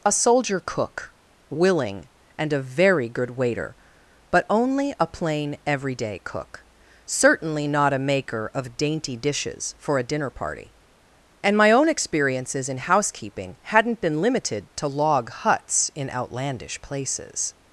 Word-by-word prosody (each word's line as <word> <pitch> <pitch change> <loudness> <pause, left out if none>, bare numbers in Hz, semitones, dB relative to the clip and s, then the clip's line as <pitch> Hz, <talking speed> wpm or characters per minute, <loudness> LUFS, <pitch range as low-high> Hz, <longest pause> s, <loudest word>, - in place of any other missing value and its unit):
A 205 - +4
soldier 210 -1 +4
cook, - - -6 0.4
willing, 150 - +1 0.3
and 155 0 -3
a 145 - +1
very 135 +2 +3
good 125 +1 -4
waiter, 120 -3 -3 0.6
but 180 0 +4
only 270 +7 +1
a 165 - +4
plain 150 -3 -4
everyday 130 -6 -3
cook; - - -12 0.4
certainly 150 -2 +3
not 145 -1 +3
a 135 - +1
maker 135 -5 -2
of 125 -3 -7
dainty 150 -3 -2
dishes 145 +3 -3
for 145 -3 -1
a 125 - -2
dinner 150 -2 -3
party. - - -9 0.7
And 200 +1 +4
my 215 +1 +8
own 285 +7 +7
experiences 140 - -1
in 135 - -5
housekeeping 130 - -1
hadn't 225 +1 +3
been 160 -3 -1
limited 215 - -1
to 150 - -3
log 145 -3 +1
huts - - +2
in 135 -2 -6
outlandish 125 +1 -6
places. 135 -2 -4
145 Hz, 140 wpm, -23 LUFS, 130-185 Hz, 0.7 s, my